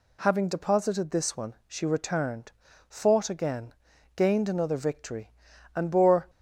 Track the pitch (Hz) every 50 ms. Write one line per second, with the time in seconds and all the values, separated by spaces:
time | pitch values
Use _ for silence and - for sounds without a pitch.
0 | _ _ _ - - 202 190 202 196 180 185 175 - - 202 208 202 220 196 196
1 | 180 156 - 170 156 - - - 110 110 120 _ _ _ - - 165 156 156 151
2 | - - 180 160 147 127 117 113 117 - _ _ _ _ - _ _ _ - -
3 | - 214 214 220 202 - 185 160 170 147 131 120 117 120 _ _ _ _ _ _
4 | _ _ _ - 185 190 202 214 214 196 185 175 170 156 156 135 135 151 147 _
5 | - - 123 110 110 _ _ _ _ _ - - - - _ 170 170 170 165 185
6 | 185 180 180 175 170 _ _ _